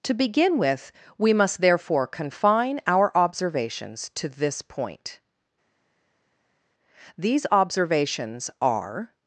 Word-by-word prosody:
To 260 - 0
begin 300 - +2
with 135 - -1 0.3
we 220 +1 +4
must 200 -3 +2
therefore 175 -7 +3
confine 215 - 0
our 185 +1 +3
observations 170 -11 -2
to 160 - -4
this 145 0 -4
point. - - -10 2.0
These 235 - 0
observations 160 - 0
are 130 - -2
180 Hz, 95 wpm, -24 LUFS, 140-210 Hz, 2.0 s, we